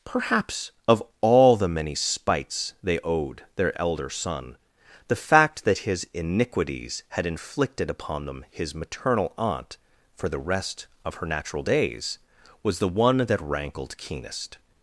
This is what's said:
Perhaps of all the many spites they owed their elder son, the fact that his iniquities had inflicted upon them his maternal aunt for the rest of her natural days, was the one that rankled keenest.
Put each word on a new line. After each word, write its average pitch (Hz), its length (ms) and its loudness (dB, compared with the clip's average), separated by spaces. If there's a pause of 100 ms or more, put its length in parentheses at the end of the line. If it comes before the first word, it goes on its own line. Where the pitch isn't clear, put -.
Perhaps - 680 -2 (160)
of 113 160 6 (180)
all 123 360 8
the 101 100 2
many 78 260 -2
spites - 880 -2
they 87 180 0
owed 78 440 -2 (120)
their - 240 0
elder 78 300 -2
son, 67 480 -6 (500)
the 120 80 2
fact - 480 4
that 101 160 4
his 92 340 -2
iniquities 82 960 -2
had 87 160 -4
inflicted 85 640 -4
upon 73 360 -6
them 67 240 -10
his 80 240 -8
maternal 98 640 -2
aunt 92 400 -4 (380)
for - 120 -6
the 76 120 -4
rest 92 480 -4 (180)
of - 100 -6
her - 120 -6
natural 76 360 -4
days, 98 580 -2 (440)
was 98 160 -2
the 98 100 2
one 117 280 4
that 113 240 2
rankled 73 560 -6
keenest. - 600 -10 (260)